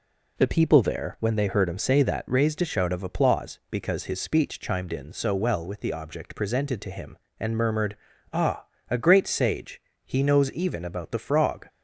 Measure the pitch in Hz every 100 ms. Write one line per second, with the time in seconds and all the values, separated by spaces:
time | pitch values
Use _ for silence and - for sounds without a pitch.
0 | _ _ _ _ 127 - 160 147 87 62
1 | 76 - 110 107 101 104 90 87 - 139
2 | 117 71 - 127 151 147 170 - 90 90
3 | 95 - 131 90 - - _ 104 - 85
4 | - 90 - 160 147 - - 95 90 78
5 | 71 - 113 98 113 95 85 101 110 80
6 | 78 82 - - 101 123 139 113 95 90
7 | 73 - _ _ 110 113 113 110 104 104
8 | _ _ _ 170 156 - - _ _ 120
9 | 156 196 190 - 120 73 - - _ _
10 | _ 135 139 143 139 - 180 85 87 90
11 | 82 113 - 147 120 80 - _